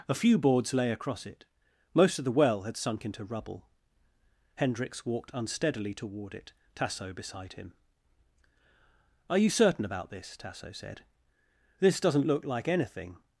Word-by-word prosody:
A 140 - 0
few 230 +8 +6
boards 130 - +3
lay 125 -2 +2
across 110 - -6
it. - - -16 0.5
Most 175 0 +6
of 145 - -7
the 130 - +1
well 120 -8 +4
had 115 +2 -8
sunk 115 -5 -4
into 105 +1 -8
rubble. 110 +2 -10 0.9
Hendricks 130 -2 -3
walked 120 -1 -5
unsteadily 115 -3 -3
toward 105 -2 -11
it, - - -15 0.2
Tasso 95 0 -5
beside 95 0 -12
him. - - -16 1.6
"Are 175 - +2
you 215 +2 +6
certain 190 - +4
about 95 -4 -8
this?" - - -13
Tasso - - -14
said. - - -13 0.7
"This 190 -2 +5
doesn't 155 -6 +3
look 145 0 +1
like 125 -2 -4
anything." 95 - -2
125 Hz, 150 wpm, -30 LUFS, 105-155 Hz, 1.6 s, few